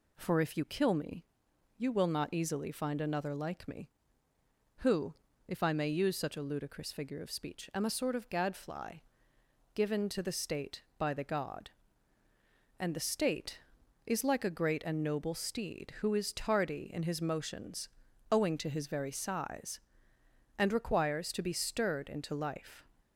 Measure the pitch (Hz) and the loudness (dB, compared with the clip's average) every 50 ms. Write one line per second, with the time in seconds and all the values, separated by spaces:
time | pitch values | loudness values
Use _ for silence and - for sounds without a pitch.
0 | _ _ _ - - - 170 160 160 - - 165 143 _ - - 294 254 190 151 | _ _ _ -6 2 4 6 6 4 4 0 -2 -2 _ 2 4 6 6 6 4
1 | - - - 180 - _ _ _ _ _ _ _ _ _ _ - 226 262 233 208 | 2 -2 -8 -10 -12 _ _ _ _ _ _ _ _ _ _ -2 -2 2 4 4
2 | 185 170 160 151 147 - - 170 165 160 160 139 151 170 151 - 156 147 147 147 | 4 6 4 2 2 2 2 0 2 2 0 -2 -2 -4 -4 -2 -2 -2 0 0
3 | 156 151 151 147 147 147 143 143 151 165 180 _ - - - - - - _ _ | 0 0 0 0 -2 -2 -4 -2 -2 -4 -4 _ -8 -10 -10 -10 -12 -14 _ _
4 | _ _ _ _ _ _ _ _ _ _ _ _ _ _ _ - - 262 214 160 | _ _ _ _ _ _ _ _ _ _ _ _ _ _ _ 2 4 4 4 4
5 | - - - _ _ _ _ _ _ - 180 - 180 165 156 151 147 151 151 170 | 2 -4 -8 _ _ _ _ _ _ -8 -2 0 2 2 4 2 2 2 2 2
6 | 196 190 185 - - 151 - 160 143 139 147 143 139 139 - - - - - - | 2 2 2 0 -4 -4 -4 -4 -6 -4 -4 -4 -6 -8 -10 -10 -10 -8 -6 -6
7 | 147 135 143 156 175 - - - - - - - - - - 196 208 220 - - | -8 -6 -6 -8 -8 -8 -8 -8 -8 -10 -10 -12 -14 -6 -2 -2 0 0 0 0
8 | 254 254 247 240 220 _ - 175 180 196 185 - - - - - 60 - - 156 | 0 0 0 -2 -4 _ 0 2 2 2 0 -4 -10 -8 -8 -6 -8 -8 -10 -14
9 | _ _ _ _ _ _ _ _ _ _ _ _ _ _ _ - 208 202 220 208 | _ _ _ _ _ _ _ _ _ _ _ _ _ _ _ 0 0 2 2 0
10 | 208 202 - 202 180 190 170 - - - 160 147 139 - - - _ _ _ _ | 0 -2 -2 -4 -4 -2 -4 -4 -4 -2 -2 -4 -4 -6 -10 -14 _ _ _ _
11 | 160 151 143 143 139 - 156 147 131 - 50 - - - _ _ _ _ _ _ | 0 0 0 -2 -2 -2 -2 -2 -2 -4 -8 -10 -12 -16 _ _ _ _ _ _
12 | _ _ _ _ _ _ _ _ _ _ _ _ _ _ _ _ 185 175 151 160 | _ _ _ _ _ _ _ _ _ _ _ _ _ _ _ _ -2 -2 0 0
13 | - - - - 311 254 165 - - - - - - _ - _ - _ _ _ | -2 -4 0 4 4 4 4 2 -4 -10 -12 -12 -20 _ -20 _ -20 _ _ _
14 | _ - 233 220 - 269 277 - - 190 160 151 165 156 156 151 - 165 160 156 | _ 0 0 2 4 2 2 4 2 -2 0 2 2 2 2 2 0 0 0 2
15 | 151 151 151 147 - 160 165 - - - - 247 214 160 - - - - - - | 2 2 0 0 0 -2 -4 -2 -6 -4 -4 -4 -4 -4 -6 -10 -12 -12 -6 0
16 | - 214 208 208 202 - - - - - 220 208 185 165 151 143 - - - 170 | 2 2 2 2 0 -2 -6 -4 2 4 4 4 4 2 0 -6 -6 -6 -4 -2
17 | 160 170 170 160 165 160 160 160 156 - - - - - - - - - - - | 0 0 0 0 0 0 0 0 -2 -6 -8 -8 -10 -10 -10 -10 -10 -10 -14 -20
18 | - - _ _ _ - 220 220 214 175 160 147 - 160 139 156 143 143 160 143 | -20 -20 _ _ _ 4 4 4 6 4 2 0 -2 -2 -2 -2 -2 -2 -2 -2
19 | 139 139 139 - - - 190 170 147 - - - - - - - _ _ _ - | -2 -2 -4 -4 -4 -2 -2 -2 -2 -4 -6 -8 -10 -10 -12 -12 _ _ _ -20
20 | _ - _ _ _ _ _ _ _ _ _ - 202 196 214 233 - - 233 180 | _ -20 _ _ _ _ _ _ _ _ _ 2 4 4 4 2 2 4 4 4
21 | 156 151 147 156 180 - - - 175 180 170 - - - - - 226 202 156 139 | 4 4 2 0 -2 -4 -4 -2 -2 -2 0 0 -2 -2 0 2 2 2 2 0
22 | 139 - - 147 143 - 151 143 151 147 131 - - - - - - _ _ _ | -4 -6 -6 -8 -4 -4 -4 -2 -2 -4 -4 -6 -12 -16 -20 -20 -20 _ _ _
23 | _ _ _ | _ _ _